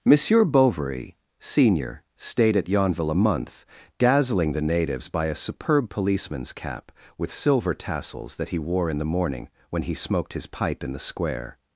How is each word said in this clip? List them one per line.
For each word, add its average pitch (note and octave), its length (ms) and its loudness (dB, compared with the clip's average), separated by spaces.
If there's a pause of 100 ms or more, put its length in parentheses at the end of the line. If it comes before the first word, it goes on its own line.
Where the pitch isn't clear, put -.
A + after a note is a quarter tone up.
Monsieur F3+ 400 6
Bovary, E2+ 720 2 (240)
senior, D#2 600 2 (160)
stayed A2 400 2
at F#2+ 100 0
Yonville F2+ 440 2
a D#2 40 0
month, E2+ 520 0 (320)
dazzling A#2+ 540 2
the D2+ 80 -2
natives D#2 480 -2
by D#2+ 180 -2
a D#2 80 -4
superb C#3 560 -2
policeman's F#2 640 -4
cap - 380 -10 (280)
with E2 120 -4
silver G#2 440 0
tassels C#2 600 -8
that D#2+ 120 -4
he F2+ 80 -2
wore E2+ 320 -2
in D2+ 80 -2
the D2+ 80 -2
morning D#2 420 -2 (220)
when E2 140 -4
he E2 100 -4
smoked - 400 -2
his - 140 -6
pipe - 360 -4
in C2+ 100 -6
the C#2 60 -8
square. B1 600 -6 (160)